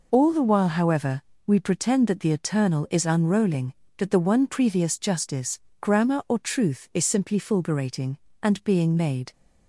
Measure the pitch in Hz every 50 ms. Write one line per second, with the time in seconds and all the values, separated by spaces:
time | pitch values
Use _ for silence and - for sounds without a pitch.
0 | _ _ - 254 285 320 330 320 269 214 208 202 190 175 156 175 175 170 165 151
1 | 147 135 131 139 _ _ - _ _ - 202 202 - - 185 - - 226 262 269
2 | 247 208 185 190 - 160 156 151 - - 190 214 214 190 160 147 147 - - 170
3 | 165 165 160 170 165 160 185 220 226 190 151 131 127 127 - _ - - _ -
4 | 202 190 - 180 165 185 214 254 269 - - - 254 233 180 185 170 160 - -
5 | - 208 180 160 - - 147 131 127 - - - - - - _ - 208 208 208
6 | 226 254 277 285 - _ 233 214 - - - 285 226 160 131 - - _ _ 180
7 | - - - 202 185 - 208 196 - - 220 185 160 - 156 143 135 127 - -
8 | 135 131 139 _ - - - _ - 214 202 - _ 214 196 175 165 165 165 170
9 | 170 151 131 127 127 - _ _ _ _ _ _ _